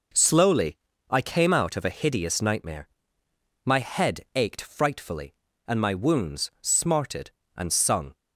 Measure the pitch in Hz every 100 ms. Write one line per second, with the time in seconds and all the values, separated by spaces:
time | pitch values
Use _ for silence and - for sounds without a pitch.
0 | _ - - 156 196 147 80 - _ _
1 | _ 131 - 175 170 160 87 101 92 -
2 | 151 123 85 - 107 107 82 76 - _
3 | _ _ _ _ _ _ - 131 113 -
4 | 160 85 - 131 107 - - - 147 -
5 | - 80 71 _ _ _ - 117 107 95
6 | 127 156 85 71 - _ - - 170 156
7 | 135 - 131 _ _ - 87 - - 104
8 | 69 - _